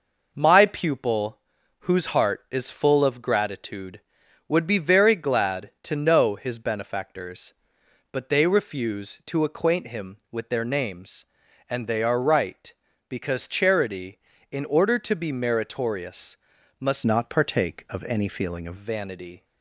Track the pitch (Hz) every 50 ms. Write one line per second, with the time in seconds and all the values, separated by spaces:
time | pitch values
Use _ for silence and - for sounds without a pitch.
0 | _ _ _ _ _ _ _ 147 151 156 175 196 208 196 - - - 160 139 -
1 | - 123 113 107 104 110 - _ _ _ _ _ _ _ _ _ - - 180 185
2 | - - - 143 113 101 98 - _ _ - 135 123 - - - - 147 147 147
3 | 143 135 120 120 113 123 117 104 107 101 98 - - - 104 98 95 92 92 -
4 | _ _ _ _ _ _ _ _ _ _ 147 165 165 160 208 196 151 147 185 190
5 | 202 220 220 175 147 143 131 113 101 95 95 92 101 - _ _ - - 156 147
6 | 147 160 165 156 127 110 101 98 - 131 117 117 113 120 107 101 98 - - 101
7 | 92 _ _ 92 92 90 90 - - - _ _ _ _ _ _ _ _ _ _
8 | _ _ - 131 127 _ 143 143 156 175 190 208 - - - 139 120 113 104 101
9 | 101 - - - _ - - 160 156 151 _ - - 165 170 180 - 123 117 110
10 | 98 92 98 _ _ _ - 117 110 _ 120 117 117 120 135 147 131 104 90 90
11 | 95 - - - - _ _ _ _ _ _ _ _ _ 123 123 117 104 113 110
12 | 113 117 120 123 127 147 156 143 110 92 - _ _ - _ _ _ _ _ _
13 | _ _ 131 120 - - 131 123 - - - - 190 185 190 180 139 110 101 92
14 | 92 95 98 _ _ _ _ _ _ _ - 139 143 - 143 160 190 202 240 240
15 | - - 214 165 170 160 135 123 123 120 117 113 107 - - - 127 113 107 95
16 | 87 90 - - - - - _ _ _ _ _ _ _ _ _ 131 135 139 -
17 | - 113 107 113 120 _ - 160 147 - - - 92 85 - - - - - 95
18 | - - 120 107 104 98 - - 98 87 85 85 85 85 87 95 101 113 113 107
19 | 101 95 95 87 90 87 87 87 _ _ _ _